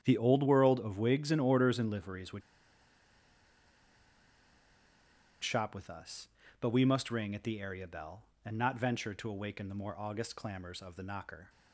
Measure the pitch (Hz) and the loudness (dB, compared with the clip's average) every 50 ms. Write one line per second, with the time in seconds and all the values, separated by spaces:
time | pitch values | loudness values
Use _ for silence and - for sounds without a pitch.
0 | _ - 127 110 113 123 131 139 143 135 139 135 135 131 131 - 101 107 95 98 | _ 4 4 6 6 4 6 6 6 6 6 8 8 8 6 4 0 -6 -2 0
1 | 110 120 135 143 147 143 151 147 131 131 135 127 127 127 113 120 113 110 104 101 | 2 2 2 2 2 0 0 2 4 4 4 6 6 4 4 2 -2 -2 -2 -6
2 | - 95 92 92 92 - - 101 - _ _ _ _ _ _ _ _ _ _ _ | -6 -8 -10 -10 -10 -12 -12 -14 -14 _ _ _ _ _ _ _ _ _ _ _
3 | _ _ _ _ _ _ _ _ _ _ _ _ _ _ _ _ _ _ _ _ | _ _ _ _ _ _ _ _ _ _ _ _ _ _ _ _ _ _ _ _
4 | _ _ _ _ _ _ _ _ _ _ _ _ _ _ _ _ _ _ _ _ | _ _ _ _ _ _ _ _ _ _ _ _ _ _ _ _ _ _ _ _
5 | _ _ _ _ _ _ _ _ - - - 117 110 104 - 101 - - 85 82 | _ _ _ _ _ _ _ _ -6 -2 0 0 -2 -2 -6 -12 -12 -12 -16 -16
6 | 82 - - - - _ _ _ _ - - _ - 120 110 127 131 131 135 131 | -14 -14 -16 -16 -16 _ _ _ _ -20 -10 _ -2 2 4 6 6 6 4 2
7 | - - 120 117 107 101 104 104 - 117 110 101 98 98 92 92 92 87 85 82 | 0 -2 -4 -4 -2 -4 -6 -6 -4 -6 -6 -4 -6 -8 -8 -8 -10 -10 -10 -10
8 | 78 78 87 107 - _ _ _ _ 107 107 110 123 131 135 117 127 123 120 117 | -10 -10 -12 -16 -18 _ _ _ _ -8 -2 0 0 0 0 0 0 0 0 0
9 | - 110 101 - - 113 101 98 104 104 104 - 104 98 98 101 98 104 87 95 | -4 -8 -8 -6 -8 -8 -6 -6 -6 -8 -6 -8 -8 -8 -6 -6 -6 -6 -8 -6
10 | 104 107 107 101 - - - - - 110 98 92 90 87 90 - 98 92 85 95 | -6 -6 -4 -4 -6 -6 -8 -10 -10 -8 -8 -8 -10 -10 -12 -12 -14 -12 -12 -10
11 | 95 95 101 98 - - - 80 95 - _ _ _ _ | -8 -8 -8 -8 -8 -10 -14 -16 -18 -20 _ _ _ _